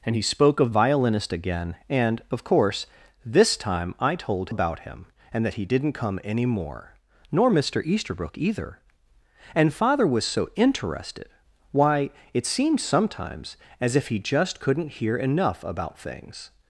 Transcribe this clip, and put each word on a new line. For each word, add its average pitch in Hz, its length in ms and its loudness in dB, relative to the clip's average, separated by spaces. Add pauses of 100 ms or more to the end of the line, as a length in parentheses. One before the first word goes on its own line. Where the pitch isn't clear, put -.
And 113 120 0
he 110 60 0
spoke 143 380 2
of 127 120 4
violinist 117 640 2
again, 85 440 -4 (120)
and, 117 420 0
of - 140 -6
course, 117 420 2 (380)
this 143 320 4
time 87 420 -4
I 147 180 -2
told 92 340 -4
about 87 320 -4
him, - 260 -16 (260)
and 113 120 0
that 104 120 -2
he 101 100 -6
didn't 131 280 0
come 98 300 -4
any 113 220 -2
more, 78 480 -4 (380)
nor 240 180 4
Mister 143 320 2
Easterbrook, 147 560 -4
either; 185 420 -4 (760)
and 156 180 4
Father 254 320 2
was 120 200 2
so - 280 -2
interested! - 760 0 (420)
Why, 143 400 2 (220)
it 123 120 0
seemed 302 340 2
sometimes - 760 -2 (240)
as 123 160 0
if 135 140 2
he 107 100 0
just 147 400 -2
couldn't 139 420 -2
hear 117 160 0
enough 131 460 0
about 87 340 -6
things. - 540 -14 (180)